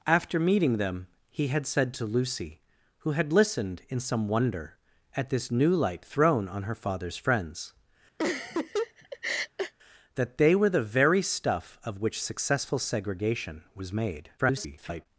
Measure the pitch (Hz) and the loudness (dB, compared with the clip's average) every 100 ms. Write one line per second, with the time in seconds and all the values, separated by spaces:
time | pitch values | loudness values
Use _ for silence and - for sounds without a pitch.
0 | - 170 - 170 170 202 156 110 98 90 | 4 2 2 0 2 4 4 2 0 -4
1 | 92 _ _ - 143 151 147 - 131 - | -10 _ _ -4 -2 -2 -2 0 0 -2
2 | 110 117 127 - 82 80 _ _ _ _ | -2 0 0 -6 -8 -12 _ _ _ _
3 | 160 147 151 175 208 - 98 90 - 127 | -4 -2 4 4 4 2 -4 -6 -6 -6
4 | - 117 104 110 127 92 78 _ _ _ | -2 -2 0 2 2 -2 -10 _ _ _
5 | _ - 127 127 - 120 151 180 107 90 | _ -8 -2 -4 0 2 4 4 0 -4
6 | - 135 160 131 95 98 98 110 - 92 | -6 2 4 4 -2 -6 -6 -4 -4 -4
7 | 87 - - 117 82 80 - _ _ _ | -6 -4 0 0 -2 -10 -14 _ _ _
8 | _ _ 320 269 - 339 330 - 466 - | _ _ -4 -4 -6 -6 -4 -4 -4 -8
9 | - - - - - - 381 _ - - | -20 -10 -6 -4 -6 -6 -8 _ -20 -20
10 | _ - 123 - 151 190 208 175 107 120 | _ -4 -4 4 6 6 4 2 0 4
11 | 147 190 180 - 135 90 - - - 98 | 6 4 0 -2 -2 -2 -4 -10 -10 -2
12 | 107 - - - - 143 - 135 - 113 | -2 -2 -8 -6 -2 -2 0 -4 -2 -2
13 | 98 92 107 113 - 87 - - 95 107 | -2 -2 -2 -2 -6 -12 -16 -12 -6 -2
14 | 113 76 - _ 131 135 73 73 - 85 | -2 -4 -14 _ 0 0 -6 -12 -10 -10
15 | _ | _